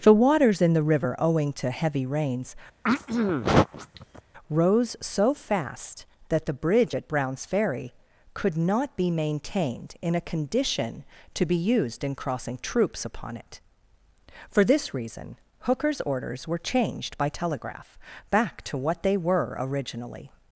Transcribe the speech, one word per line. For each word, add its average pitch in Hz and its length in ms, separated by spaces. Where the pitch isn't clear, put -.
The 214 120
waters 240 500
in 170 100
the 160 80
river, 147 380
owing 156 340
to - 160
heavy 139 380
rains, 131 480
rose 185 500
so 220 340
fast - 720
that 156 180
the 151 80
bridge 175 420
at 131 140
Brown's 135 380
Ferry 156 480
could 165 240
not 202 400
be 180 120
maintained 151 920
in 170 120
a 170 80
condition 151 840
to 175 120
be 170 100
used 170 480
in 139 120
crossing 127 420
troops - 480
upon - 320
it. - 240
For 202 160
this - 280
reason 113 440
Hooker's 285 420
orders 127 460
were 165 100
changed - 580
by 143 140
telegraph 117 680
back 208 300
to - 140
what 147 280
they 196 120
were 175 440
originally. 123 720